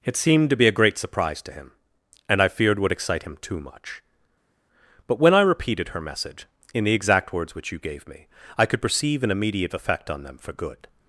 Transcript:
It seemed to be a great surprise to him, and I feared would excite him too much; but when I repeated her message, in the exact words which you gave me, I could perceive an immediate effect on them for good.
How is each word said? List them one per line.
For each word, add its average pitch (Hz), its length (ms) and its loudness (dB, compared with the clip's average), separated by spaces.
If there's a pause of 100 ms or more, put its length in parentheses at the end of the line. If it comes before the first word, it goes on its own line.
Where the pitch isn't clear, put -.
It 123 140 -6
seemed 156 320 4
to 135 60 4
be 117 120 6
a 107 40 6
great 107 260 2
surprise 80 460 -4
to - 80 -14
him, 73 200 -16 (560)
and 98 140 2
I 95 60 8
feared 104 320 2
would 95 120 0
excite 87 320 -4
him 76 160 -14
too - 200 -10
much; - 420 -16 (1040)
but 117 120 -2
when 160 160 6
I 202 80 6
repeated 123 480 -2
her 85 100 -8
message, - 460 -12 (260)
in 110 120 -2
the 107 100 4
exact 98 380 2
words 85 220 -6
which - 160 -10
you 82 80 -10
gave 73 300 -12
me, 69 200 -20 (280)
I 117 100 4
could 120 160 -2
perceive 143 420 -2
an 104 80 0
immediate 101 420 -2
effect - 360 -4
on 71 120 -8
them 67 160 -16
for - 140 -14
good. - 340 -12 (220)